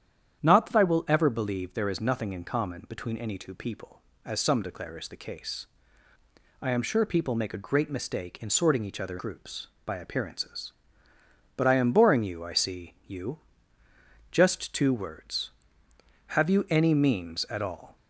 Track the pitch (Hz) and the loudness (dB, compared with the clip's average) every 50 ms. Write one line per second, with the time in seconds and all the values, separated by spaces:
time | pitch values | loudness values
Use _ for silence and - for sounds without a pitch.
0 | _ _ _ _ _ _ _ _ - 156 180 220 214 - - 220 202 170 165 165 | _ _ _ _ _ _ _ _ 4 6 6 6 6 4 4 4 6 6 4 0
1 | - - 151 151 165 139 117 117 107 104 98 95 92 90 _ 113 104 101 95 90 | 2 2 2 4 4 2 2 2 -2 -2 -2 -4 -4 -6 _ -2 -2 -2 -2 0
2 | 107 123 127 - 117 101 95 90 85 - - 120 107 92 85 87 - _ 113 - | 0 0 0 0 -2 -6 -6 -6 -6 -4 -2 -2 -2 -2 -6 -10 -12 _ -12 -8
3 | - 117 110 - 120 110 101 92 - - 95 - - 120 107 - - - - - | -6 -6 -6 -4 -4 -6 -6 -8 -10 -14 -14 -8 -8 -8 -8 -8 -12 -18 -18 -20
4 | _ _ _ _ _ 123 113 - - - 143 117 95 90 - - 90 82 82 82 | _ _ _ _ _ -6 -6 -2 0 2 2 2 0 -4 -8 -10 -12 -10 -10 -12
5 | - - - _ - - 95 - - - - - - _ _ _ _ _ _ _ | -12 -14 -14 _ -10 -10 -10 -10 -10 -12 -12 -12 -14 _ _ _ _ _ _ _
6 | _ _ _ _ _ _ _ _ _ _ _ _ - 131 123 120 120 - - 220 | _ _ _ _ _ _ _ _ _ _ _ _ -4 -2 -2 -2 -2 0 0 0
7 | 220 - - 170 160 135 117 113 113 - - 101 101 - 139 143 151 151 143 120 | 0 2 0 -2 0 0 -2 -2 -2 -2 -6 -10 -4 0 0 0 2 0 -4 -6
8 | - - - 104 90 90 - - - 104 - - 170 160 147 120 104 98 - - | -6 -4 -6 -6 -6 -8 -12 -12 -6 -2 0 2 4 4 2 2 -2 -6 -6 -8
9 | 98 92 90 90 - 113 85 - _ - - - - - _ _ _ - 101 90 | -8 -8 -8 -8 -8 -8 -10 -10 _ -14 -14 -14 -14 -14 _ _ _ -8 -6 -6
10 | 87 - - 135 107 85 - - - - - - - - _ _ _ _ _ _ | -8 -4 -4 -4 -4 -4 -6 -10 -10 -10 -10 -14 -14 -14 _ _ _ _ _ _
11 | _ _ _ _ _ _ _ _ _ _ _ - 135 131 131 131 123 120 127 202 | _ _ _ _ _ _ _ _ _ _ _ 0 2 4 4 4 4 4 6 6
12 | 233 220 156 120 107 95 87 82 85 85 85 - - 98 92 90 87 85 _ _ | 6 6 6 4 2 -2 -6 -8 -10 -4 -2 -2 -2 -2 -6 -8 -12 -14 _ _
13 | _ - 101 90 90 113 156 - _ _ _ _ _ _ _ _ _ _ _ _ | _ -10 -8 -6 -6 -6 -8 -8 _ _ _ _ _ _ _ _ _ _ _ _
14 | _ _ - - - _ - - 180 185 - - - - - - 143 135 127 107 | _ _ -20 -20 -20 _ 4 4 4 4 4 -4 -8 -10 -2 2 2 2 2 0
15 | 98 82 78 - _ - - - - - _ _ _ _ _ _ _ _ _ _ | -4 -8 -10 -14 _ -10 -8 -8 -8 -8 _ _ _ _ _ _ _ _ _ _
16 | _ _ _ _ _ - - 156 156 165 196 202 202 - 165 156 165 165 156 143 | _ _ _ _ _ -2 0 0 2 4 2 2 2 2 2 4 4 6 4 6
17 | 143 143 117 95 87 82 82 - - - 117 104 104 95 85 - - - - _ | 4 4 2 0 -4 -8 -8 -8 -6 -6 -4 -4 -4 -4 -6 -10 -14 -20 -20 _
18 | _ | _